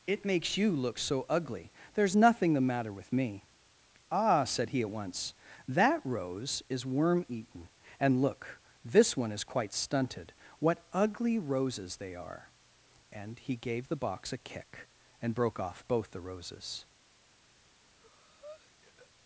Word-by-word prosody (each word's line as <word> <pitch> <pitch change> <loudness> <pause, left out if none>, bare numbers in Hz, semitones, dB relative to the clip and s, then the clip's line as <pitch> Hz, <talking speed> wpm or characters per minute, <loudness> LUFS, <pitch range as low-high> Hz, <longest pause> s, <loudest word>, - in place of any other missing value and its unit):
"It 200 +2 -1
makes 180 -2 +1
you 210 +2 +4
look 130 -7 -2
so 135 -3 0
ugly! 155 -8 -2 0.2
There's 205 -1 +4
nothing 215 -6 +7
the 140 - +3
matter 120 -4 0
with 95 -1 -15
me. 115 -6 -1 0.7
Ah," - - +5
said - - 0
he 130 -3 0
at 105 - -4
once, 105 -4 -5 0.3
"that 280 - +4
rose 100 +2 -3
is 130 0 -4
worm 165 +7 +2
eaten, 110 -7 -11 0.3
and 135 -2 +4
look, 140 -1 -2 0.2
this 220 - +6
one 120 -4 -1
is 105 - -3
quite 115 -7 -3
stunted! 130 - -2 0.2
What 170 +2 +2
ugly 215 +4 +2
roses 130 - -2
they 95 -3 -10
are!" 90 -2 -13 0.6
and 110 +3 -12
he 130 - -5
gave 120 +2 -5
the 165 - -2
box 125 -9 -5
a - - -3
kick - - -14 0.3
and 115 0 -2
broke 115 -2 0
off 90 - -7
both 115 -6 -1
the 95 - -11
roses. 90 0 -9
130 Hz, 145 wpm, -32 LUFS, 110-165 Hz, 0.7 s, nothing